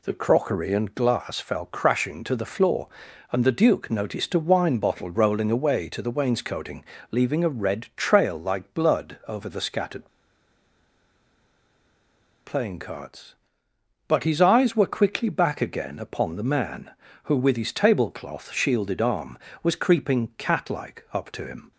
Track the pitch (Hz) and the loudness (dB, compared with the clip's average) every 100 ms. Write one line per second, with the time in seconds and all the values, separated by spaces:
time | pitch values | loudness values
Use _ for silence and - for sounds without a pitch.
0 | - - - 160 - 98 85 101 107 - | -6 -6 4 2 4 -4 0 0 -2 0
1 | 120 110 - - - 90 87 - 147 120 | 0 0 -4 -12 -6 -6 -6 -6 -4 -4
2 | - 76 110 123 110 - 185 - - - | -6 -8 -6 -6 -6 -2 0 0 -8 -18
3 | - - - 127 123 120 240 - - 107 | -20 -20 -6 0 0 4 4 4 0 -4
4 | 101 - - 170 160 185 175 120 101 - | -2 -6 -2 -2 2 4 4 2 0 -2
5 | 92 90 107 107 107 117 147 120 82 - | -4 2 4 4 0 0 0 0 -2 -6
6 | 110 127 135 117 - 85 76 73 - - | -4 -2 0 0 -2 -6 -6 -12 -14 -20
7 | - 120 123 156 170 127 95 104 - - | -4 0 2 2 0 0 0 0 -6 -8
8 | - 208 123 80 87 95 - - 160 95 | 4 4 4 -2 -2 -4 -4 0 2 2
9 | 76 - - 107 101 92 - - 90 - | -2 -14 -8 -8 -6 -6 -4 -4 -6 -10
10 | - _ _ _ _ _ _ _ _ _ | -16 _ _ _ _ _ _ _ _ _
11 | _ _ _ _ _ _ _ _ _ _ | _ _ _ _ _ _ _ _ _ _
12 | _ _ _ _ - 143 110 87 - 76 | _ _ _ _ -6 -4 -4 -6 -10 -10
13 | 71 - - _ _ _ _ _ _ _ | -12 -16 -20 _ _ _ _ _ _ _
14 | _ 147 160 151 175 233 254 220 190 - | _ 2 2 4 6 6 4 2 0 4
15 | 196 - 226 156 160 - 107 87 69 73 | 2 2 -2 2 0 0 -4 -2 -6 -8
16 | 107 - 95 85 120 143 85 67 - - | -8 -2 -2 -2 -2 0 -2 -6 -14 -20
17 | - - - 139 135 123 110 - 214 170 | -20 -20 -2 2 2 0 -4 2 4 4
18 | 107 - 71 73 - - 143 120 98 95 | 2 -2 -10 -12 -10 -4 0 0 0 0
19 | 120 92 65 60 - - 170 - - 175 | 0 0 -6 -14 -18 -4 -2 0 2 2
20 | - 127 117 - - 170 - 95 - - | 4 0 0 -6 -2 -2 -2 -8 -8 -16
21 | _ 98 - - 67 62 - | _ -6 -6 -10 -10 -12 -16